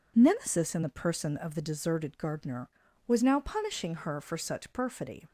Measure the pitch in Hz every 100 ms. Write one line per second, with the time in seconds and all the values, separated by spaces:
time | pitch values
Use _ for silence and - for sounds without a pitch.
0 | _ 226 262 427 - 175 160 170 151 -
1 | 170 165 156 147 170 151 151 151 170 165
2 | 151 - 160 151 143 123 123 _ _ _
3 | - 240 247 285 285 427 427 - 175 165
4 | - 147 - 165 - 151 - - 247 -
5 | - - -